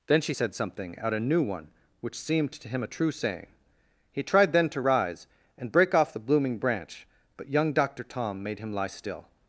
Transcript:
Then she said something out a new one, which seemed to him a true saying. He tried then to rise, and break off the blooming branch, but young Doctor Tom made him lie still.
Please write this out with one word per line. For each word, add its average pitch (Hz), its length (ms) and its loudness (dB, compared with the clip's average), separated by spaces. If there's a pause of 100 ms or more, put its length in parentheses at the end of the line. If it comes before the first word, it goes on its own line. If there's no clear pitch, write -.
Then 156 140 6
she 151 120 -4
said 117 240 -2
something 92 440 -6
out 110 140 -2
a 107 60 0
new 143 240 2
one, 87 260 -4 (320)
which - 180 -6
seemed 156 340 0
to - 160 -16
him 123 140 -4
a 110 40 -4
true 160 240 -2
saying. 98 360 -4 (640)
He 139 120 -6
tried 196 300 4
then 165 180 4
to 139 100 -4
rise, 120 480 0 (320)
and 120 140 -8
break 185 220 4
off 156 180 4
the 127 60 -10
blooming 127 400 2
branch, 110 480 -4 (300)
but - 140 -12
young 147 220 0
Doctor 135 300 0
Tom 101 400 -6
made 104 160 -6
him 107 140 -6
lie 98 160 -2
still. 90 400 -10 (200)